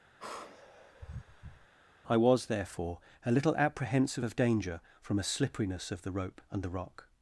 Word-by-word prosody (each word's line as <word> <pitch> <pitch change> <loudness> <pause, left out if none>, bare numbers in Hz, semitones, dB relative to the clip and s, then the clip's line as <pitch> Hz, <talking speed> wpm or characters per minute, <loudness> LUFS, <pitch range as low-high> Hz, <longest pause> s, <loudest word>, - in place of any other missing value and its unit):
I 115 - +4
was, 120 +1 +6
therefore, 90 -5 -4 0.2
a 120 - +1
little 140 +5 +4
apprehensive 135 -3 +2
of 115 -4 -3
danger 105 -9 +1 0.2
from 100 - -1
a - - -2
slipperiness 100 -5 -2
of 95 -4 -7
the 95 - -6
rope 95 0 -6
and 100 -2 -4
the 95 - -5
rock. 90 0 -9
105 Hz, 140 wpm, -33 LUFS, 95-125 Hz, 0.2 s, was